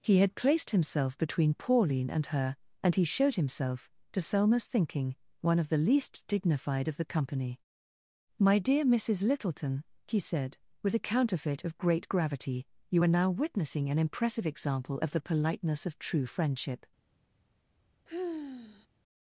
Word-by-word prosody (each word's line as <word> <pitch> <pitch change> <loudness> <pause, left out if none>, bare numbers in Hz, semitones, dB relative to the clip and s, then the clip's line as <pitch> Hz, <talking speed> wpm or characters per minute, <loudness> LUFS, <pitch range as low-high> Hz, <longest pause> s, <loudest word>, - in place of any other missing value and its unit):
He 205 -4 +5
had 195 +1 +5
placed 295 +4 +2
himself 150 - +2
between 155 0 +1
Pauline 150 - +2
and 155 +1 -1
her, 135 -2 -2 0.2
and 180 -2 +3
he 185 - +4
showed 270 - +3
himself, 130 - -2 0.2
to 190 - 0
Selma's 210 +7 +4
thinking, 145 - -1 0.3
one 170 0 +3
of 155 -3 -2
the 155 - +2
least 255 - +2
dignified 145 -9 -1
of 155 -2 -3
the 165 - -2
company. 135 -6 -3 0.8
"My 200 0 +6
dear 270 +9 +2
Missus 230 -6 +2
Littleton," 170 - -1 0.2
he 215 - +1
said, 145 -7 -1 0.2
with 200 +2 0
a - - +2
counterfeit 190 - -1
of 165 -2 -6
great 170 -1 0
gravity, 140 -7 -2 0.2
"you 175 -1 +3
are 170 -1 +4
now 180 +2 +3
witnessing 175 - -1
an 145 - 0
impressive 225 +8 0
example 140 -3 -2
of 160 -2 -2
the 165 - -1
politeness 155 0 -1
of 160 -3 -6
true 150 -7 -1
friendship. 135 -2 -3
165 Hz, 150 wpm, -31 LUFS, 140-200 Hz, 0.8 s, My